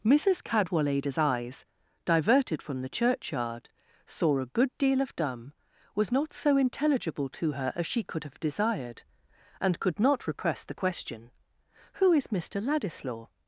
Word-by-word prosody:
Missus 295 Hz, -, +5 dB
Cadwallader's 150 Hz, -, 0 dB
eyes, 130 Hz, -4 st, 0 dB, 0.4 s
diverted 170 Hz, -, +4 dB
from 135 Hz, -4 st, -6 dB
the 130 Hz, -, -5 dB
churchyard, 135 Hz, -, -1 dB, 0.4 s
saw 145 Hz, -4 st, +2 dB
a 130 Hz, -, -3 dB
good 250 Hz, -, +1 dB
deal 270 Hz, -1 st, +3 dB
of 270 Hz, -1 st, -2 dB
dumb 130 Hz, -4 st, -4 dB, 0.4 s
was 210 Hz, +3 st, +1 dB
not 280 Hz, +5 st, +1 dB
so 290 Hz, -2 st, +3 dB
intelligible 255 Hz, -, +1 dB
to 155 Hz, +3 st, -2 dB
her 135 Hz, -2 st, -2 dB
as 170 Hz, -, -2 dB
she 235 Hz, +7 st, 0 dB
could 165 Hz, -6 st, -6 dB
have 145 Hz, -3 st, -13 dB
desired, 155 Hz, -, -2 dB, 0.6 s
and 185 Hz, -3 st, +1 dB
could 185 Hz, -2 st, 0 dB
not 265 Hz, +4 st, +3 dB
repress -, -, -2 dB
the -, -, -11 dB
question, 120 Hz, -, -3 dB, 0.6 s
"Who 380 Hz, -3 st, +5 dB
is 290 Hz, -6 st, +2 dB
Mister 200 Hz, 0 st, 0 dB
Ladislaw?" 160 Hz, -, -3 dB
170 Hz, 150 wpm, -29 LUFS, -, 0.6 s, Missus